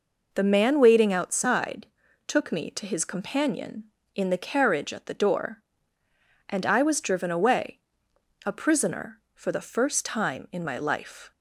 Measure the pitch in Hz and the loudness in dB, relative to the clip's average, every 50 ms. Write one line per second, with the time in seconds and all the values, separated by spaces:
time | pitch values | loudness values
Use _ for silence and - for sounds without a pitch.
0 | _ _ _ _ _ _ _ 202 196 196 202 202 208 247 294 302 254 226 226 226 | _ _ _ _ _ _ _ 0 2 4 4 4 4 4 4 8 8 8 8 8
1 | 220 208 190 180 - - - - - 254 233 - - - - - - _ _ _ | 6 4 2 -2 -2 -2 -4 -2 0 0 0 0 -2 -4 -8 -12 -14 _ _ _
2 | _ _ _ _ _ - - 294 294 - - 160 - - _ - - 190 214 165 | _ _ _ _ _ 0 0 0 0 0 -6 -4 -4 -6 _ -12 -8 -6 -4 -4
3 | - - - 185 196 - - 185 202 190 165 - - - - 220 - _ _ _ | -4 -4 -6 -8 -8 -4 -2 -2 0 0 -2 -4 -8 -10 -12 -14 -16 _ _ _
4 | _ _ _ 202 196 185 180 180 - - - 277 269 233 175 143 143 - - - | _ _ _ -4 0 0 0 -2 -4 -4 0 2 2 2 2 0 -2 -6 -10 -12
5 | _ - 220 _ 208 196 - - - - 220 _ _ _ _ _ _ _ _ _ | _ -14 -4 _ 2 2 2 0 -2 -6 -10 _ _ _ _ _ _ _ _ _
6 | _ _ _ _ _ _ _ _ _ - - 190 180 - 196 233 285 311 302 - | _ _ _ _ _ _ _ _ _ -6 -6 -2 0 2 2 4 4 2 0 0
7 | - - 190 180 190 175 170 170 185 247 240 175 - - - _ _ _ _ _ | 0 -2 -2 -2 0 -2 0 2 2 2 2 2 -2 -6 -12 _ _ _ _ _
8 | _ _ _ _ _ _ _ _ - 202 202 - - 302 320 302 262 180 151 - | _ _ _ _ _ _ _ _ -8 -8 -8 -2 2 2 2 2 2 -2 -2 -4
9 | - 226 - _ _ _ _ _ - - 165 - - - - 233 247 285 - - | -10 -12 -16 _ _ _ _ _ -6 -4 -4 -4 -8 -6 -2 -2 -2 0 -2 -4
10 | - - - 226 196 160 131 - - _ - 180 170 151 123 - 147 151 131 - | -4 -4 -4 -2 -2 -2 -4 -6 -12 _ -8 -8 -6 -6 -6 -4 -2 -2 -2 -4
11 | - - - - - - _ _ | -6 -14 -20 -20 -20 -20 _ _